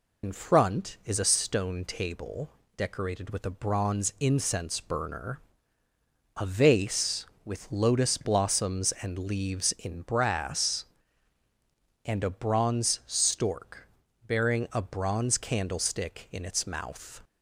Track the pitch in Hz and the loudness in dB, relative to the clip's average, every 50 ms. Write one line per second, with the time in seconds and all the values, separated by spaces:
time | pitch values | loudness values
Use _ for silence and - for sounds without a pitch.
0 | _ _ _ _ - 98 92 - - - 175 160 117 92 98 185 196 - - - | _ _ _ _ -6 -6 -6 -8 2 6 8 8 8 6 2 -2 -4 -6 -14 -12
1 | - - 104 104 98 - - - - - - 107 92 92 90 90 92 - - - | -4 -2 0 2 4 2 2 2 2 0 0 0 0 0 -2 -4 -4 -6 -4 -2
2 | 98 85 87 - 85 55 50 - 147 - - _ _ _ _ - 101 - - - | -2 -4 -2 -6 -8 -8 -6 -6 -8 -8 -10 _ _ _ _ -4 -4 -4 -2 -4
3 | 98 92 90 - 98 98 107 98 - 101 92 - - 104 104 101 101 101 104 101 | -4 -4 -4 -6 -6 -6 -6 -4 -4 -6 -6 -2 0 0 2 2 2 2 2 2
4 | 98 - - - 143 131 139 139 - - - 87 85 85 - - - - 85 78 | 0 -2 -2 0 2 2 4 2 2 0 -2 -2 -2 -4 -8 -8 -4 -4 -2 -2
5 | 80 76 71 - - 107 135 - - _ _ _ _ _ _ _ _ _ _ _ | -2 -4 -6 -8 -6 -8 -8 -8 -12 _ _ _ _ _ _ _ _ _ _ _
6 | _ _ _ _ _ _ _ - 107 95 92 104 135 156 127 98 98 - - - | _ _ _ _ _ _ _ -4 -4 -4 2 6 8 8 8 6 2 -2 -2 -2
7 | - - - - - - - _ _ 104 98 - - - 104 101 107 120 123 120 | -2 -2 -4 -6 -8 -12 -20 _ _ -8 -8 -8 -8 -8 -2 2 4 4 4 4
8 | 127 123 - - - - 104 98 98 98 - - 107 95 95 92 92 - - - | 2 0 0 -2 0 2 4 4 4 4 2 0 0 0 -2 0 -2 -2 -2 -2
9 | - 98 90 95 92 98 104 98 95 95 92 95 - - - - - 95 85 85 | -6 -6 -6 -4 -4 -4 -2 -2 -2 -2 -2 0 -2 -2 -2 -2 -8 -8 -8 -8
10 | 85 - 113 117 123 117 92 80 73 69 156 - - - - - - _ _ _ | -6 -2 0 2 2 2 0 -2 -4 -4 -2 -2 -2 -2 -2 -4 -8 _ _ _
11 | _ _ _ _ _ _ _ _ _ _ _ _ _ _ _ _ _ _ _ _ | _ _ _ _ _ _ _ _ _ _ _ _ _ _ _ _ _ _ _ _
12 | _ - 110 98 101 95 90 _ - 110 110 110 117 117 120 120 117 - - - | _ -2 -2 0 0 -2 -2 _ 0 2 4 4 4 4 2 2 2 0 0 -2
13 | - - - - - - - - 127 101 85 - - - - - - _ _ _ | -4 -6 0 2 2 2 2 2 0 0 0 -4 -10 -18 -20 -20 -20 _ _ _
14 | _ _ _ _ - - 117 113 113 117 120 117 117 - - 113 101 - - 95 | _ _ _ _ -6 -2 0 2 2 2 2 0 -2 -2 -4 -4 -4 -4 -4 -2
15 | 95 98 101 110 120 123 - - - - 127 107 95 92 92 87 - - - - | 0 0 0 0 2 0 0 0 0 -2 0 0 0 -2 -2 -2 -2 -2 -2 -2
16 | 90 80 - - - - - 92 90 92 - - - 98 85 78 71 60 - - | -6 -6 -8 -14 -18 -10 -10 -8 -8 -4 -4 -4 -4 -4 -6 -6 -6 -8 -12 -14
17 | - - - - - _ _ _ | -16 -16 -18 -20 -20 _ _ _